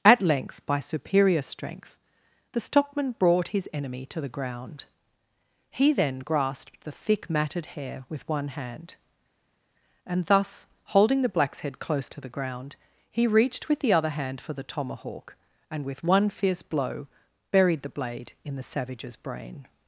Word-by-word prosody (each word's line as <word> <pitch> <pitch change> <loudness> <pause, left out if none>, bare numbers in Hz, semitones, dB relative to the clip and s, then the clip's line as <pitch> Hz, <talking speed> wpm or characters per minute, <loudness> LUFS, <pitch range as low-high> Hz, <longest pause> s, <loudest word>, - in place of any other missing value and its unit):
At 220 +3 +11
length, 155 -7 0
by 145 0 +1
superior 160 +4 +3
strength, - - -7 0.6
the 240 - +1
stockman 285 +2 +2
brought 180 -4 +4
his 200 -3 -2
enemy 135 -3 -6
to 160 - -5
the 140 - -5
ground. 130 +2 -7 0.8
He 285 +3 +5
then 135 - +1
grasped 135 -1 -2
the 150 - -8
thick, 215 +2 -1
matted 155 +1 0
hair 135 -3 -8
with 155 -3 -8
one 145 -2 -1
hand, 140 +4 -9 1.1
and 180 -1 -1
thus 195 0 +4 0.2
holding 220 +7 +6
the 250 - +2
black's 150 -7 +1
head 140 -3 -6
close 145 -4 -2
to - - -9
the 130 - -10
ground, 130 +1 -6 0.3
he 235 +1 +2
reached 235 +6 +3
with 300 - +3
the 235 -8 +4
other 160 -2 +3
hand 135 -3 -4
for - - -7
the 135 -2 -8
tomahawk, 140 -2 -7 0.4
and 150 -2 -4
with 135 +2 -7
one 195 +4 +5
fierce 190 -3 0
blow 140 -2 -3 0.4
buried 180 -6 +5
the 140 - -6
blade 120 -4 -7
in 140 -2 -6
the 130 - -6
savage's 125 -2 -4
brain. - - -10
150 Hz, 165 wpm, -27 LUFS, 135-195 Hz, 1.1 s, At